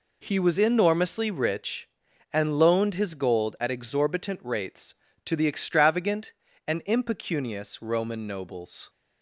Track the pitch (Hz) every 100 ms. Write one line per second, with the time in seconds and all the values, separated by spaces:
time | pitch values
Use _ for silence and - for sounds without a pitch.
0 | _ _ - 196 180 165 220 240 175 165
1 | 175 - 220 170 117 98 - - - _
2 | _ _ _ 156 156 147 165 180 208 175
3 | 196 156 131 113 107 - 120 127 117 143
4 | 151 175 - 190 123 113 95 - - -
5 | _ _ - 156 156 - - 160 151 165
6 | 180 208 214 _ _ _ - 165 - 240
7 | 240 226 - 156 127 101 104 - 113 113
8 | 113 113 107 98 92 92 87 - - _
9 | _ _